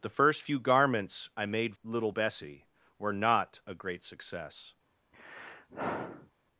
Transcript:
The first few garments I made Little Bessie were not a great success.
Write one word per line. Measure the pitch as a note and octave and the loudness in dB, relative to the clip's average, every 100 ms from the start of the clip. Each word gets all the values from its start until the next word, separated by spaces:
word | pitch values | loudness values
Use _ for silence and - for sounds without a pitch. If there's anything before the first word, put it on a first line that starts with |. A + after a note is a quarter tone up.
The | A2 | -4
first | - C#3+ D3 | 4 4 4
few | - C#3+ | -2 -2
garments | A#2+ B2+ C#3 A#2 F#2+ - - - | 6 6 6 4 -2 -10 -10 -4
I | |
made | G#2 A2 A2+ G#2 | -2 0 -2 -4
Little | A2+ A#2 A2 | -4 0 0
Bessie | G2+ G#2+ - D2 C#2+ _ _ _ _ | 0 -2 -2 -12 -16 _ _ _ _
were | G#2 | -4
not | G2+ A2 A2 F#2 - - | 2 4 4 2 -10 -14
a | F2 | -10
great | F#2+ F2 | -8 -8
success. | - - - F2 D2+ - - _ _ _ _ - - - - - _ - - - - - - _ _ | -10 -14 -10 -10 -10 -14 -18 _ _ _ _ -20 -20 -18 -18 -20 _ -8 -6 -6 -8 -14 -20 _ _